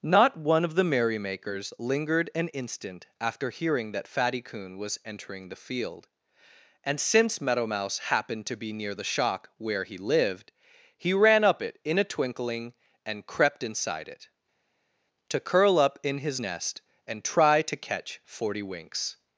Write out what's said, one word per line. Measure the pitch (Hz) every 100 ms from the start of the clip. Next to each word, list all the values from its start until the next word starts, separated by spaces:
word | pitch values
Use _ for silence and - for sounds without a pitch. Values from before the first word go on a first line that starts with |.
Not | 151 180 254
one | 175 151 160
of | 170
the | 160
merrymakers | 180 131 117 110 101 95 107 101 101 -
lingered | 120 139 151 160 170
an | 165 170
instant | 139 123 - 98 90 - _
after | 113 - 127
hearing | - 165 139 110
that | 101 -
Fatty | - 123 123
Coon | - 113 92 92
was | 104 -
entering | 110 104 - 98 92
the |
field. | 90 - 127 101 87 _ _ _ _ _ - _ _
And | 143 147
since | - 220 226 -
Meadow | 139 120 113
Mouse | 104 98 - -
happened | 117 - 110 107
to | 110
be | 113
near | 107 104
the | 98
shock | 98 - 123 95 - _
where | 113 101
he | 92 92
lived, | 101 156 110 95 - _ _ - _ _
he | 175
ran | 190 214 220
up | 208 170
it | 98 -
in | 151 175
a |
twinkling | 202 - 127 123 120 117 117 _ _ _
and | - 104 -
crept | - 147 -
inside | 117 107 - 80 78
it, | - - _ _ _ _ _ _ _ _ _ _
to | 143
curl | - 185 202 180
up | 139 -
in | 139 139
his | 147 131
nest | 101 85 - - _ _ -
and | 110
try | - - 151 151
to | 156 147
catch | - 95 - -
forty | _ - 110 104
winks. | 98 90 78 - - - _